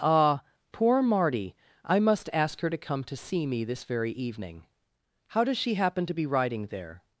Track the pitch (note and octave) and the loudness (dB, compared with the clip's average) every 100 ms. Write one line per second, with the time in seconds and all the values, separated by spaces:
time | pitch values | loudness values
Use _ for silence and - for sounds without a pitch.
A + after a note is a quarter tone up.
0 | D3+ D#3+ D3+ C#3+ _ _ _ - A3+ C4 | 4 6 6 4 _ _ _ 0 2 4
1 | B3+ G#3 E3 A#2+ F#2+ - _ _ - F#3+ | 4 2 2 0 -6 -12 _ _ 0 4
2 | G#3+ G#3+ - D#3+ D3+ - E3 D#3+ - C#3 | 4 2 0 0 0 0 -4 -4 -4 -6
3 | C3 C3+ - F#3 C#3+ A#2+ A2+ B2+ - A#2+ | -4 -10 -4 -2 -2 -2 -4 -6 -4 -4
4 | A2+ B2 B2 A2 F#2 E2 - _ _ _ | -2 -4 -6 -6 -10 -12 -20 _ _ _
5 | _ _ _ A3 A#3+ B3+ B3 G3+ F#3 F#3 | _ _ _ -2 0 -2 -2 0 0 -2
6 | F3 E3 D3+ C3+ B2+ A2+ G#2 G2 E2 E2 | -4 -4 0 0 0 -4 -6 -8 -10 -16
7 | _ _ | _ _